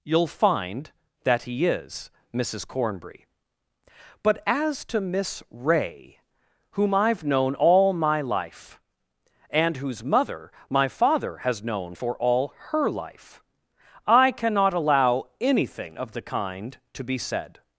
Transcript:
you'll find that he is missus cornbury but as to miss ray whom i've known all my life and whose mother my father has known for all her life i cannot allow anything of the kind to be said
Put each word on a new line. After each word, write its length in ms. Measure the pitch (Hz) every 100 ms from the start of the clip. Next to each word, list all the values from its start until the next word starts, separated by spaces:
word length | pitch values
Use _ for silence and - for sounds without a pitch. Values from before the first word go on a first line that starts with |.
you'll 240 | - 160 165
find 640 | - 208 135 90 107 156 _ _ _
that 180 | - 120
he 240 | - 123 175
is 420 | 101 69 - - _ _
missus 320 | 120 120 107
cornbury 640 | - 131 117 95 87 - _ _ _ _ _ _ _ - - _
but 180 | 214 208 -
as 360 | 262 311 -
to 140 | - 220
miss 440 | 190 185 196 - -
ray 720 | 120 131 165 92 73 64 _ _ _ _ _ _
whom 200 | - 202
i've 320 | 196 220 190
known 300 | 151 135 131
all 400 | 139 160 185 196
my 260 | 175 156 151
life 640 | 135 101 85 - - - _ _ _ _ _ _ _
and 260 | 156 165 135
whose 260 | 139 107
mother 480 | 117 220 277 82 82 - -
my 160 | 135 135
father 500 | - 247 302 110 82
has 160 | 127 107
known 320 | 110 104 87
for 260 | 87 120 -
all 380 | 123 123 139 - -
her 200 | 311 262
life 540 | 107 80 - - - _ _ _ _ _ - -
i 240 | 240 262
cannot 420 | 254 226 208 196
allow 580 | 175 151 139 127 123 - _
anything 580 | 262 254 123 - 87 80
of 160 | 120
the 100 | 120
kind 540 | - 123 95 92 110 - _
to 120 | -
be 120 | 123 131
said 440 | - 104 78 - _